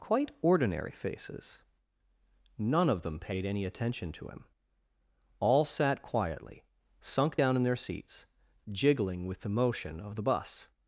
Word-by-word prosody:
Quite 265 +7 +1
ordinary 130 - +3
faces. - - -9 1.0
None 160 +11 +3
of 95 - +1
them 80 -2 -5
paid 95 +2 -4
any 100 0 -2
attention 115 -2 -4
to - - -12
him. - - -15 0.9
All 140 +5 +6
sat 140 -2 +2
quietly, - - -4 0.3
sunk 145 +4 +1
down 130 -4 +4
in 125 - +3
their 125 0 +2
seats, - - -7 0.4
jiggling 100 -5 +2
with 95 0 -7
the 105 - -6
motion 110 -8 0
of 105 +3 -10
the 110 - -5
bus. - - -1
115 Hz, 145 wpm, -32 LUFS, 95-140 Hz, 1.0 s, All